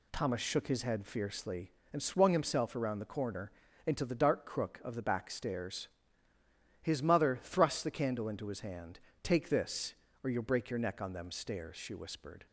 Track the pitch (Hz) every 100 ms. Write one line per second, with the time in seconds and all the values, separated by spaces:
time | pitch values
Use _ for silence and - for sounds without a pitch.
0 | _ - 147 120 - 151 - 127 127 110
1 | 101 117 101 - 110 90 92 _ _ 151
2 | - 180 190 170 143 143 117 123 110 104
3 | 104 147 123 92 98 - _ - - 147
4 | 127 120 147 - - - 98 - 131 117
5 | 107 92 - - 117 90 90 - - _
6 | _ _ _ _ _ _ _ _ - 147
7 | 156 170 151 123 - 185 156 - 160 -
8 | 139 120 110 104 107 101 104 90 85 85
9 | - _ - 175 - 135 - - - -
10 | _ _ 135 120 117 127 - 120 113 -
11 | 98 90 87 - - 98 82 - - 92
12 | 85 - 73 - -